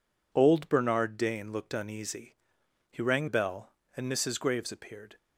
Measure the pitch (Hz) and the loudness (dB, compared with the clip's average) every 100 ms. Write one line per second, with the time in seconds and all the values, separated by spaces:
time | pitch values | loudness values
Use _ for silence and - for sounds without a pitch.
0 | _ _ _ 135 139 165 147 139 123 113 | _ _ _ 6 6 6 2 2 4 2
1 | 113 107 113 113 104 107 - 117 104 107 | 0 0 -2 -2 -6 -8 -6 -6 -6 -8
2 | 107 101 - _ _ _ _ _ _ - | -8 -10 -14 _ _ _ _ _ _ -4
3 | 120 131 151 117 98 95 - _ _ - | 0 0 2 0 0 -4 -14 _ _ -8
4 | 127 131 135 117 139 123 117 104 - 107 | -4 -2 -2 -2 -2 -2 -4 -12 -14 -16
5 | 107 - _ | -18 -20 _